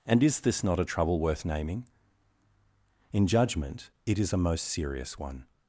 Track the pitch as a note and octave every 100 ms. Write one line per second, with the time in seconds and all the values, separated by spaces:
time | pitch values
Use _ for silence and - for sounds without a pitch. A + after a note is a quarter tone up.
0 | - A#2+ D3+ - B2+ - G2 E2+ E2+ -
1 | E2 E2+ D#2+ D#2 F2 D2+ D#2 G2+ B2 _
2 | _ _ _ _ _ _ _ _ _ _
3 | _ G#2+ F#2+ A2 B2 - C#2 E2 - _
4 | - G2+ G2 F#2+ F2 E2 - - D2 C2+
5 | C2 - C#2+ C2 - _